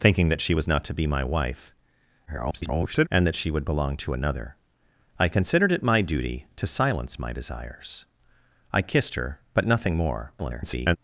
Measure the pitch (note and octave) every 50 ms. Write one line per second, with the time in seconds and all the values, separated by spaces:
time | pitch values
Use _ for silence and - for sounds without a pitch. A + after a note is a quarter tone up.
0 | - G#2+ F#2+ - F2 D#2+ D#2+ - - - E2+ D#2+ D2+ E2 D#2 C#2+ - - D#2+ D#2+
1 | D#2+ D2 C#2+ C2+ C2 B1+ D#2 E2 C2+ B1 C#2 - - - _ _ _ _ _ _
2 | _ _ _ _ _ - D2 - - - - - - - C#2 E2 F2 - - -
3 | D#3 - - F#2 F2+ E2 D#2 - - - D2+ D2+ C#2+ - D#2 D2 C#2+ C#2 C#2+ C#2
4 | - - C2+ B1+ C2+ D2 C2+ C2 A1+ A#1 - _ _ _ _ _ _ _ _ _
5 | _ _ _ - F#2 E2+ - G2 F#2 - - E3+ G3+ F#3+ F3 - - A#2+ A2+ A2
6 | G2 D2+ D#2+ C2+ B1 B1 A#1+ B1 - _ _ - - - - - C3+ C#3 A2 C#2
7 | A#1+ A#1 - - A#1+ A#1 A#1 B1+ - - B1 A#1+ A#1 - - - - - - -
8 | - _ _ _ _ _ _ _ _ _ _ _ _ _ - G2 F#2+ - - D3
9 | - - - - B1 C2 - - _ _ _ - F#2+ A2 A#2 A2+ - - E2 D#2+
10 | E2 D#2 A#1+ A1 A1+ - _ - F2 B1 A#1+ B1 - - - B1 B1 E2 F2 -